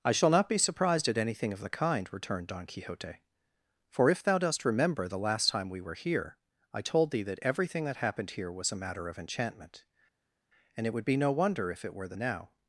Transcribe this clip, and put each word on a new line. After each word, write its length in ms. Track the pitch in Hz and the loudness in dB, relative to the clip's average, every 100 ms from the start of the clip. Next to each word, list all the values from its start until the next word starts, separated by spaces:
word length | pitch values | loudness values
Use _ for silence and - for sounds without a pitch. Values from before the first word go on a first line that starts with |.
"I 80 | 123 | 2
shall 200 | 113 170 | 6 8
not 180 | 170 202 | 6 4
be 80 | 214 | 2
surprised 500 | - 160 185 165 - | 2 2 2 4 2
at 100 | 113 | 2
anything 360 | 110 113 113 | 0 0 -4
of 60 | 98 | -4
the 100 | 101 | -6
kind," 420 | - 160 135 92 | 0 0 0 -2
returned 360 | 98 - 95 87 | -8 -4 -4 -4
Don 180 | 92 | -8
Quixote; 540 | 87 - - 87 82 - _ _ _ _ _ _ _ | -8 -10 -10 -10 -10 -12 _ _ _ _ _ _ _
"for 220 | - 131 | 4 4
if 140 | 180 | 4
thou 160 | - 190 | 2 2
dost 260 | 175 - | 2 0
remember 420 | 131 110 170 151 90 | 0 2 2 0 -4
the 120 | 95 | -2
last 300 | 104 110 - | -2 2 0
time 200 | 104 95 | 0 -4
we 120 | 92 | -8
were 120 | 90 | -8
here 440 | 82 170 151 - - _ _ _ | -6 -2 -2 -4 -14 _ _ _
I 80 | 110 | -8
told 300 | - 160 160 | 2 4 4
thee 100 | 127 | 2
that 160 | 98 95 | -2 0
everything 420 | 127 151 180 170 | 0 0 -2 -2
that 120 | 147 131 | -4 0
happened 340 | 113 - 98 | -2 -2 -6
here 200 | - 90 | -6 -6
was 200 | 92 90 | -2 -4
a 100 | 98 | -2
matter 260 | 95 92 85 | -6 -6 -6
of 120 | 85 | -8
enchantment, 680 | 85 - 117 - 82 - _ _ _ _ _ _ _ _ _ - | -8 -2 -4 -4 -18 -20 _ _ _ _ _ _ _ _ _ -2
and 100 | 113 | -2
it 80 | |
would 120 | 113 | 0
be 120 | 107 135 | 2 2
no 140 | 143 | 4
wonder 400 | 139 196 185 90 | 4 2 0 -2
if 140 | 85 | -4
it 100 | - | -8
were 140 | 98 92 | -8 -10
the 80 | 95 | -4
now." 320 | 123 92 90 _ | -4 -4 -10 _